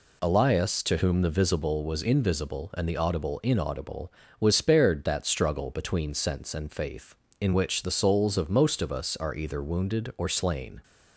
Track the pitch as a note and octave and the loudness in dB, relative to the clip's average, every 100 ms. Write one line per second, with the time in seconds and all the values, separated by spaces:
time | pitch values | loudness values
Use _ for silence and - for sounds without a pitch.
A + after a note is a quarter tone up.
0 | _ _ F2 F#2+ C3 F#2 F#2 - - E2 | _ _ 2 4 6 4 2 -2 -2 2
1 | F#2 F2+ F2 E2 F#2 E2 D2+ D#2 D2+ D#2 | 4 4 2 2 2 2 0 -2 -2 -2
2 | - C#3+ G#2 D#2 D2 C#2 D#2+ - E2+ D2+ | 0 2 2 -2 -4 -6 -8 -4 -2 0
3 | E2 E2 D2 C#2+ B2 A#2 D2 C#2 - C2+ | 0 0 -2 -2 0 0 0 -4 -8 -10
4 | - - - - G#2+ - - D#3+ A#2+ D#2 | -10 -14 -20 2 4 4 4 6 6 4
5 | D2+ D2 - - D#2 C#2+ C#2 - - F2+ | -2 -2 -2 0 0 0 -4 -6 -2 -2
6 | D#2 D2 - C#2 - D#2 D2+ - C#2+ - | -2 -4 -4 -4 -8 -8 -6 -6 -6 -8
7 | - - _ _ G2 F#2 - - F#2 - | -18 -20 _ _ 0 0 0 -2 -2 2
8 | G2 G2+ G#2 F#2+ D#2 G#2+ D3+ - D2+ C2+ | 2 4 2 0 0 2 2 0 -4 -4
9 | - - D#2 - D#2 D2+ C#2+ F2 F#2+ A2 | -6 -6 -6 -4 -4 -4 -2 -2 0 -2
10 | A2 - F2 - F#2 D2 B1+ - - _ | -6 -6 -4 0 -2 -2 -8 -16 -20 _
11 | _ | _